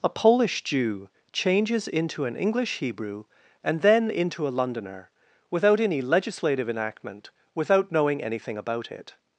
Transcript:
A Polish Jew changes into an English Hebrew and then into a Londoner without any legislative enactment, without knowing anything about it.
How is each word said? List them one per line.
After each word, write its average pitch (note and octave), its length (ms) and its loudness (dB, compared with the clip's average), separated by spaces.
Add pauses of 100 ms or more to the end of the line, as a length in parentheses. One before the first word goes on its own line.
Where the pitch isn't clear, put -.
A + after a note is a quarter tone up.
A - 60 2
Polish A#3 540 4
Jew A2 460 -2 (220)
changes G#3 540 0
into D#3+ 380 -2
an A#2+ 120 -4
English A3 420 -2
Hebrew G#2+ 460 -6 (380)
and D#3+ 200 -2
then A3 280 4
into E3+ 380 -2
a - 20 -2
Londoner A2+ 600 -6 (400)
without G3+ 300 4
any F#3 200 0
legislative C#3 720 0
enactment, A2 600 -8 (240)
without F#3+ 380 2
knowing D3 300 2
anything A2+ 340 -6
about A2+ 340 -6
it. G2+ 240 -16 (240)